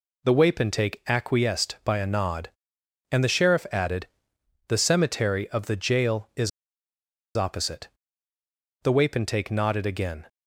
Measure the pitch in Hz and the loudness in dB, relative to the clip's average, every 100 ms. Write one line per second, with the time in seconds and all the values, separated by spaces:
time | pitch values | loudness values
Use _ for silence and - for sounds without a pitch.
0 | _ _ 127 127 165 - 113 - 104 - | _ _ 2 6 4 4 -2 0 -2 -2
1 | - 120 - 123 117 92 - - - 104 | -2 -2 2 0 2 -2 -6 -4 -2 -2
2 | 98 104 92 82 85 _ _ _ _ _ | 0 0 -2 -4 -10 _ _ _ _ _
3 | _ 131 127 - 180 175 - 101 90 90 | _ 0 0 2 2 2 0 -4 -2 -4
4 | - _ _ _ _ _ - 113 - 170 | -8 _ _ _ _ _ -4 -2 2 2
5 | 160 - 107 98 104 113 101 104 - 123 | 0 0 0 0 -2 -6 -4 -6 0 0
6 | 120 110 - - 110 _ _ _ _ _ | 0 -2 -6 -6 -6 _ _ _ _ _
7 | _ _ _ 113 95 98 - 80 - _ | _ _ _ -4 -4 -4 -6 -8 -16 _
8 | _ _ _ _ _ _ _ _ 135 127 | _ _ _ _ _ _ _ _ 0 2
9 | 147 123 107 107 98 107 107 104 101 95 | 2 0 -2 -2 -2 0 0 0 -2 -4
10 | 92 80 - _ | -6 -6 -14 _